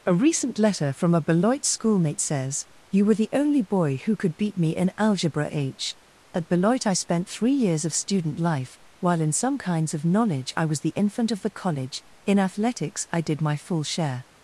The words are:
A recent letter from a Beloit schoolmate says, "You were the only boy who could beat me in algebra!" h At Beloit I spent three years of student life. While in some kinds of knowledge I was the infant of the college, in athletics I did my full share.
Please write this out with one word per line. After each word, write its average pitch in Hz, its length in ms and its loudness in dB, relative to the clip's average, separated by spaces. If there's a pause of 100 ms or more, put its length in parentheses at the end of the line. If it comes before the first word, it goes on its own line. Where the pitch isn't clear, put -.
A 185 120 4
recent 269 420 2
letter 190 360 2
from 170 200 2
a 170 80 4
Beloit 180 420 2
schoolmate 185 560 0
says, 135 460 -4 (240)
"You 196 160 4
were 220 80 4
the 214 180 0
only 294 300 2
boy 170 360 0
who 214 180 0
could 175 200 -2
beat 208 220 -4
me 160 180 0
in 185 220 0
algebra!" 180 540 0
h 139 440 -6 (380)
At 175 160 -4
Beloit 202 380 2
I 190 60 2
spent 175 360 -2
three 240 240 0
years 185 320 2
of 160 80 -2
student 165 460 -2
life. 156 400 -2 (200)
While 175 220 2
in 156 100 2
some 262 280 -2
kinds 160 340 -2
of 151 100 -4
knowledge 170 540 0
I 170 80 0
was 151 160 -2
the 160 140 -2
infant 214 360 0
of 202 100 -4
the 214 80 -4
college, 143 520 -6 (220)
in 202 140 2
athletics 202 720 -2
I 170 100 0
did 156 220 -2
my 151 160 0
full 160 240 -4
share. 139 420 -4 (200)